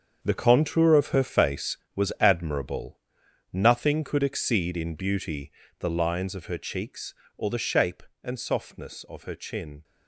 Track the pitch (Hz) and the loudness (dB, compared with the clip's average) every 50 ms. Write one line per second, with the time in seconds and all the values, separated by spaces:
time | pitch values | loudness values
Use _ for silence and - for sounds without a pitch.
0 | _ _ _ _ _ 104 98 - - 123 123 139 156 - - 165 165 165 156 147 | _ _ _ _ _ -4 -4 2 6 6 6 6 6 2 2 4 6 6 6 6
1 | 139 - - 139 127 - - 117 87 71 71 69 - - - _ _ _ _ 98 | 4 4 0 0 0 2 2 2 2 2 0 -6 -6 -10 -10 _ _ _ _ -2
2 | 101 92 - _ 107 101 95 85 85 78 73 71 67 62 69 64 60 64 - _ | -2 -2 0 _ 4 4 4 4 0 -2 -2 -2 -2 -4 -6 -6 -6 -8 -14 _
3 | _ _ _ _ _ _ _ _ _ _ - 92 101 117 120 - - 151 147 156 | _ _ _ _ _ _ _ _ _ _ -4 2 4 4 4 4 2 0 0 0
4 | 151 - - 147 139 135 - - - - 120 98 85 85 85 85 80 85 80 78 | -2 -2 0 0 0 0 -2 -6 -2 0 0 0 0 0 -2 -4 -4 -4 -6 -4
5 | 95 98 101 95 - - 78 71 69 - _ _ - _ _ _ - 85 85 85 | -2 -2 -2 -2 -2 -6 -6 -6 -8 -12 _ _ -20 _ _ _ -4 -2 0 0
6 | 82 85 85 90 95 95 95 92 - - 90 85 - - - 95 104 - _ - | 0 0 0 -2 -4 -4 -6 -10 -6 -6 -8 -6 -6 -6 -6 -6 -6 -8 _ -14
7 | - - - _ _ _ _ - 113 104 117 117 - - - 156 113 110 - - | -14 -14 -16 _ _ _ _ -6 -4 -4 -4 -4 -6 -2 0 0 0 0 -2 -10
8 | - - _ _ - 127 127 123 - - 139 113 - - - 80 73 65 - - | -20 -20 _ _ -8 -8 -8 -8 -4 -2 -2 -2 -2 -8 -14 -12 -12 -12 -12 -16
9 | - - 82 78 - 92 85 _ - - - 107 85 78 73 73 _ _ _ _ | -14 -14 -16 -12 -10 -10 -10 _ -10 -8 -8 -8 -8 -8 -12 -14 _ _ _ _
10 | _ | _